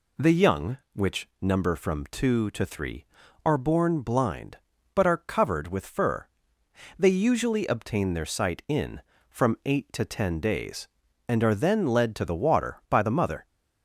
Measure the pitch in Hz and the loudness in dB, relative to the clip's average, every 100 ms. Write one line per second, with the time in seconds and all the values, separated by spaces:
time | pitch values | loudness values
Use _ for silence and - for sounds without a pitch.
0 | _ - 151 170 190 78 82 131 _ - | _ 0 2 6 4 2 -4 -8 _ -2
1 | 95 - - _ 95 95 90 85 - 76 | -2 -2 -12 _ 0 2 0 -2 -2 -4
2 | 71 - 135 120 104 - 95 - 69 57 | -6 -2 0 2 -2 -4 -6 -4 -8 -8
3 | _ _ - _ 160 147 127 165 170 165 | _ _ -20 _ 0 0 2 2 2 0
4 | 113 120 120 65 52 - _ _ _ - | 0 0 0 -4 -12 -20 _ _ _ 2
5 | 185 165 - - 170 80 80 95 - - | 2 0 -2 0 2 0 -2 -6 -6 -2
6 | 151 60 - _ _ _ _ - - - | -2 -2 -10 _ _ _ _ -20 -20 0
7 | 190 190 226 240 233 214 - 113 - 104 | 2 4 2 2 0 -2 -2 -4 -2 0
8 | 95 85 78 - 98 85 - 143 67 55 | 0 -2 -4 -2 -2 -4 -4 -4 -2 -8
9 | _ _ _ - 123 - - 139 - - | _ _ _ 0 2 2 -2 -2 -2 -6
10 | 110 - 98 80 107 80 52 - - _ | -6 -2 -2 0 -2 -2 -6 -12 -16 _
11 | _ _ - 117 113 104 156 220 160 117 | _ _ -2 2 2 2 2 2 2 2
12 | 120 107 92 85 143 120 62 - _ 123 | 0 -2 -4 -2 2 2 0 -10 _ 2
13 | 107 139 120 76 _ _ _ _ | 2 0 -2 -4 _ _ _ _